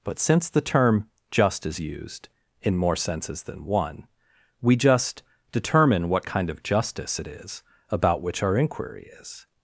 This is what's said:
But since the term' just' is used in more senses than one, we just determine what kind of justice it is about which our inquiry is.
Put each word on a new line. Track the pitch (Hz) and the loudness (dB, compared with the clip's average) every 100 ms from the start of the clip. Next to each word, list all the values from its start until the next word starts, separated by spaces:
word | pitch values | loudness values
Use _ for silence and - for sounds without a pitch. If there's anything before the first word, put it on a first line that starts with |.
But | - 80 | -8 -4
since | - 165 - | 2 2 2
the | 147 | -4
term' | - 139 123 107 104 _ _ | 0 2 4 2 -2 _ _
just' | - 98 - | 2 2 0
is | 80 85 | -8 -6
used | 80 - - - - _ _ _ | -8 -8 -12 -16 -20 _ _ _
in | 110 90 | -2 2
more | 90 | 0
senses | 82 - 82 - 73 | 0 -2 -6 -8 -10
than | - - | -10 -12
one, | 78 104 78 - - _ _ _ _ _ | -4 -2 -2 -8 -18 _ _ _ _ _
we | 120 | 2
just | 123 135 123 - - _ _ _ | 4 6 4 0 -10 _ _ _
determine | 120 - 156 151 95 85 | -4 2 4 6 4 2
what | 92 | 0
kind | - 101 87 | 0 -2 -2
of | - | -6
justice | - 104 - - - - | 0 0 0 -8 -8 -8
it | 78 | -8
is | 71 92 - _ _ _ | -12 -16 -18 _ _ _
about | 104 90 80 | 0 2 2
which | 87 - | -4 -2
our | 98 101 | 0 2
inquiry | 160 - - 52 - - | 0 -4 -12 -12 -18 -20
is. | - - _ _ | -20 -20 _ _